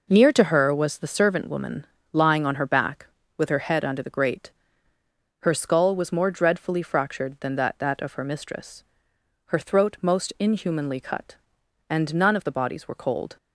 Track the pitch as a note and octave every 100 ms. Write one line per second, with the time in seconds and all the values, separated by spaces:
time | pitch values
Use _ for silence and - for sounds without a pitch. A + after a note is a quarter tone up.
0 | _ G3 C4+ C4+ E3+ D#3 C#3 D3 D3+ -
1 | D#3 - G#3 F3+ - C#3+ C3 D3+ - _
2 | _ D#3 D#3+ D#3 C#3+ C#3 C#3 C3+ G2+ -
3 | - _ _ - D#3 C#3+ - D#3+ C#3+ C3+
4 | - - C3+ - - _ _ _ _ _
5 | _ _ _ _ F3 D#3 - E3 F#3 F#3+
6 | F3 E3+ F#3+ F3 E3+ F3 - F3+ E3 D#3
7 | C#3 - C3+ C#3 C#3 C3+ B2+ - C#3+ C#3
8 | C#3+ - C#3 D3 - - - - _ _
9 | _ _ _ _ _ D#3+ - G3 G#3 -
10 | F3+ F#3 - - G#3 G#3+ F3+ D#3+ C#3+ C3
11 | - - - - _ _ _ _ _ D#3+
12 | D3+ E3 F#3+ G#3 D3 C3+ B2 - - -
13 | - A#2+ - - _